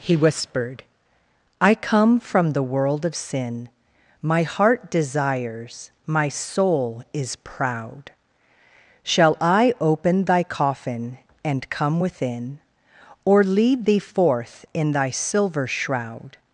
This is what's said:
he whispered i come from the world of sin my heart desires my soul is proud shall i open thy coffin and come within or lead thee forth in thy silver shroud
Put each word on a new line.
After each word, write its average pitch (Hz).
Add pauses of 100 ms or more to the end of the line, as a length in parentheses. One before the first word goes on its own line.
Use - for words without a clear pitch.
he 170
whispered 135 (760)
i 208
come 226
from 170
the 139
world 135
of 165
sin 120 (520)
my 160
heart 214
desires 131 (160)
my 156
soul 135
is 135
proud 127 (920)
shall 160
i 196
open 170
thy 180
coffin 123 (260)
and 139
come 156
within 135 (680)
or 202
lead 220
thee 208
forth 131
in 156
thy 139
silver 170
shroud 120 (180)